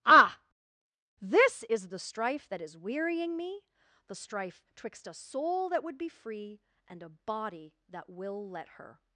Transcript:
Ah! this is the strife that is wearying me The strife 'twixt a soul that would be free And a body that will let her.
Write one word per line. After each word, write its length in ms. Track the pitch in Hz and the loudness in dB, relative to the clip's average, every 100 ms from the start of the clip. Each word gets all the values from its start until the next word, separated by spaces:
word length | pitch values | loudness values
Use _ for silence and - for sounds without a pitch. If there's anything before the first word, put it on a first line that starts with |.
Ah! 360 | 247 302 202 - _ _ _ _ _ _ _ _ | 12 10 10 2 _ _ _ _ _ _ _ _
this 440 | 190 330 523 - 226 | 4 8 8 4 -2
is 200 | 220 185 | -2 -2
the 100 | 185 | -12
strife 480 | - - 233 285 - | -10 -4 -2 -2 -6
that 120 | 185 | -10
is 160 | 156 165 | -10 -10
wearying 600 | 180 277 330 330 339 330 | -6 -2 -2 -2 -4 -4
me 300 | 349 403 _ _ _ _ _ | -8 -10 _ _ _ _ _
The 80 | |
strife 500 | 190 - 208 185 - _ | -16 -8 -6 -6 -10 _
'twixt 300 | - 240 - | -14 -14 -12
a 80 | 233 | -16
soul 560 | 220 - 269 320 370 370 | -16 -10 -4 -2 -2 0
that 140 | 339 | -2
would 140 | 320 269 | -4 -10
be 120 | 330 | -12
free 520 | - 226 214 208 208 _ _ _ | -10 -12 -10 -12 -16 _ _ _
And 160 | 180 | -18
a 60 | 170 | -16
body 680 | 156 - 220 214 170 156 _ _ | -12 -8 -6 -6 -10 -18 _ _
that 200 | 175 - | -14 -14
will 400 | 180 196 202 202 | -10 -10 -8 -10
let 200 | 175 - - | -12 -12 -18
her. 220 | - 113 _ | -20 -20 _